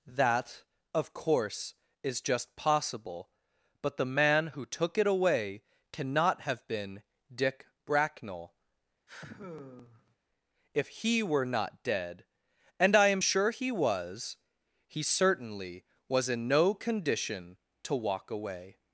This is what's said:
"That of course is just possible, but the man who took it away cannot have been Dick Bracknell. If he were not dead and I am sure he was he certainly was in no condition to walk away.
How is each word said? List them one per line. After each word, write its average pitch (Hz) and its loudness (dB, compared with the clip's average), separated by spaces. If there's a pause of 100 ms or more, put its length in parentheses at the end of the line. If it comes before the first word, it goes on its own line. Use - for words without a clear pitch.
"That 123 0 (320)
of 156 -2
course - -2 (260)
is 127 -4
just - -2
possible, 110 -2 (540)
but - -2
the 135 0
man 151 2
who 139 -10
took - -4
it 208 2
away 151 2 (300)
cannot 156 0
have 131 -6
been 98 -6 (300)
Dick 131 -2 (180)
Bracknell. 117 -2 (2250)
If 139 0
he 226 0
were 151 2
not 120 -2
dead 90 -2 (520)
and 196 6
I 202 8
am 196 2
sure 196 2
he 254 -6
was 107 -2 (500)
he 151 -6
certainly 107 0 (240)
was 131 2
in 120 -2
no 165 4
condition 117 -4 (260)
to 156 -2
walk 107 -4
away. 98 -8 (160)